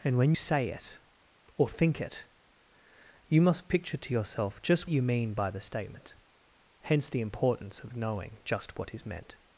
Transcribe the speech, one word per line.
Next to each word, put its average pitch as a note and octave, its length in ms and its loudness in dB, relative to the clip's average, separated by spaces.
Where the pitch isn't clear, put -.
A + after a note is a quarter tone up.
And B2+ 140 2
when C#3 180 6
say C#3+ 340 4
it, - 320 -10
or C#3 120 4
think - 320 2
it, - 280 -10
you D#3+ 160 6
must F3 260 2
picture F3 300 -2
to - 160 -6
yourself G#2+ 480 -2
just E3+ 300 2
you C#3+ 140 2
mean A#2+ 320 0
by G#2 160 0
the F#2+ 100 -8
statement, - 540 -8
hence D3 280 0
the B2+ 100 -2
importance A2 600 -2
of B2 160 -12
knowing A2 480 -6
just - 340 -4
what - 160 -8
is A2 120 -12
meant. F2 300 -12